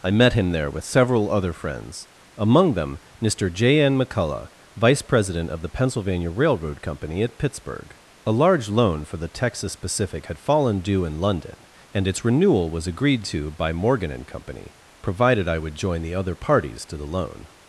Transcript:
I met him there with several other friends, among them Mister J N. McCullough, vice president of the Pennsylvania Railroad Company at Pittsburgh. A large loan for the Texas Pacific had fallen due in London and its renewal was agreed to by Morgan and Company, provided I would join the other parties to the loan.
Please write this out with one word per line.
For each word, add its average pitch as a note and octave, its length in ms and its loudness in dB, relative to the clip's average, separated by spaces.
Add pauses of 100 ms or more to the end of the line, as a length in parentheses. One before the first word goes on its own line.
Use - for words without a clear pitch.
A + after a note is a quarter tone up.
I F#2 60 0
met A#2 240 6
him F#2 180 2
there D2+ 200 -2
with D#2+ 120 -8
several B2 460 2
other F#2 240 0
friends, B1+ 540 -10 (280)
among C3 380 4
them D2 240 -4 (220)
Mister G#2 320 0
J B2 300 4
N. C3+ 180 4
McCullough, D#2 480 -2 (280)
vice A#2 280 4
president F#2+ 480 0
of D#2+ 100 -6
the E2 80 -6
Pennsylvania F#2+ 600 -2
Railroad F2 500 0
Company D#2 400 -6
at A#2 160 -2
Pittsburgh. - 580 -8 (300)
A A2+ 60 2
large C#3 360 4
loan G2+ 380 2
for - 120 -10
the D#2+ 100 -6
Texas - 480 -4
Pacific F2+ 520 -4
had E2 140 -10
fallen C3+ 400 2
due F#2 240 2
in D2+ 160 -4
London F#2+ 460 -2 (260)
and G2 140 0
its F#2+ 180 -2
renewal A#2+ 460 4
was E2 160 -4
agreed A2+ 380 0
to D#2 260 -4
by D#2+ 240 -2
Morgan F#2 380 0
and B1+ 160 -12
Company, - 480 -14 (260)
provided G#2 460 2
I E2 100 0
would D#2 160 -6
join E2+ 300 -2
the E2 100 -6
other F#2 220 -2
parties D2+ 500 -2
to D#2 120 -12
the D2 100 -8
loan. D#2+ 420 -6 (180)